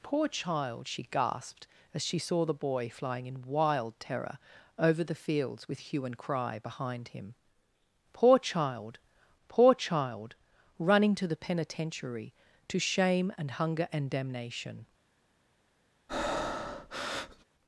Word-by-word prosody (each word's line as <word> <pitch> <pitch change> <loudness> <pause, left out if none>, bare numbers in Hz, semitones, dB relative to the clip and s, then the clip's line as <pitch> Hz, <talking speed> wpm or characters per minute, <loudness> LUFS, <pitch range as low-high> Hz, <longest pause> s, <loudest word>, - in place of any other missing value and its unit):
"Poor 300 +1 +1
child!" 145 - -3
she - - -5
gasped, - - -3 0.3
as - - -3
she 175 - 0
saw 170 +2 +1
the 160 -1 0
boy 130 -4 -2
flying 125 0 -6
in 130 0 -10
wild 140 -5 +1
terror - - -6 0.4
over 165 +1 +5
the 165 0 -4
fields, 145 -5 -3
with 140 - -6
hue 145 -2 -5
and 120 -1 -7
cry 125 -6 -3
behind 120 +1 -7
him. 100 +4 -13 0.8
"Poor 255 +2 +9
child 125 - -3 0.5
poor 250 +2 +9
child! 125 - -2 0.5
running 205 +4 +7
to 190 -1 -2
the 160 - -2
penitentiary 160 -9 -5 0.3
to 185 - -1
shame 185 +2 +3
and 145 -6 -5
hunger 160 +6 -1
and 145 -4 -2
damnation!" 125 -3 -6
145 Hz, 120 wpm, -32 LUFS, 125-170 Hz, 0.8 s, Poor